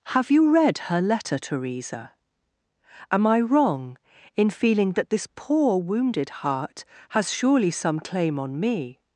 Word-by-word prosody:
"Have 255 Hz, -1 st, 0 dB
you 305 Hz, +2 st, +6 dB
read 315 Hz, -2 st, +5 dB
her 175 Hz, 0 st, +1 dB
letter, 205 Hz, -7 st, -1 dB
Teresa? 130 Hz, -3 st, -7 dB, 1.0 s
Am 195 Hz, +3 st, +3 dB
I 225 Hz, +1 st, +4 dB
wrong 230 Hz, -, +1 dB, 0.4 s
in 210 Hz, 0 st, +3 dB
feeling 210 Hz, -3 st, +1 dB
that -, -, -2 dB
this 215 Hz, -2 st, -2 dB
poor 280 Hz, -9 st, +1 dB
wounded 205 Hz, -, -2 dB
heart 135 Hz, -2 st, -5 dB, 0.3 s
has 215 Hz, -5 st, 0 dB
surely 250 Hz, -8 st, +2 dB
some 155 Hz, -1 st, -2 dB
claim 160 Hz, -4 st, -3 dB
on 135 Hz, +2 st, -6 dB
me? 155 Hz, -, -3 dB
200 Hz, 145 wpm, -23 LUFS, 145-245 Hz, 1.0 s, you